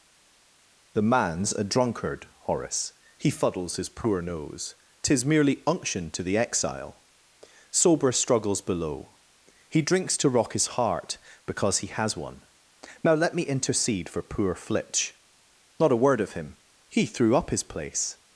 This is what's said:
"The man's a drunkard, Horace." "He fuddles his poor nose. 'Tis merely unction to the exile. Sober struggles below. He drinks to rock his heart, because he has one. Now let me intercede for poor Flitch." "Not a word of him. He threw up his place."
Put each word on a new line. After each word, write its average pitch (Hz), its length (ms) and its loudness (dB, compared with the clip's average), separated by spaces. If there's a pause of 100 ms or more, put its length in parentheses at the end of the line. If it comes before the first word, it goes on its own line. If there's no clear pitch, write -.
(920)
"The 107 80 2
man's 101 520 2
a 104 100 -2
drunkard, 101 640 -2 (140)
Horace." - 520 -4 (240)
"He - 140 0
fuddles 92 460 -2
his 92 120 -6
poor 101 320 -2
nose. 85 560 -8 (260)
'Tis 127 220 2
merely 147 420 4
unction 101 440 -2
to - 120 -8
the 92 140 0
exile. 71 680 -4 (680)
Sober 151 420 4
struggles 104 480 2
below. 82 540 -4 (560)
He 160 100 2
drinks 175 380 0
to 156 100 2
rock 123 240 2
his - 260 -2
heart, 104 380 -2 (300)
because - 320 0
he - 80 -4
has 110 320 -2
one. 65 280 -12 (560)
Now 165 120 6
let 160 200 2
me 170 100 -2
intercede 127 680 -2
for - 120 -6
poor 95 320 -2
Flitch." - 640 -4 (640)
"Not 156 120 6
a 113 100 4
word 135 180 4
of 95 140 -2
him. 73 240 -10 (320)
He 214 160 2
threw 117 300 4
up - 160 0
his 104 120 -2
place." - 540 -8 (180)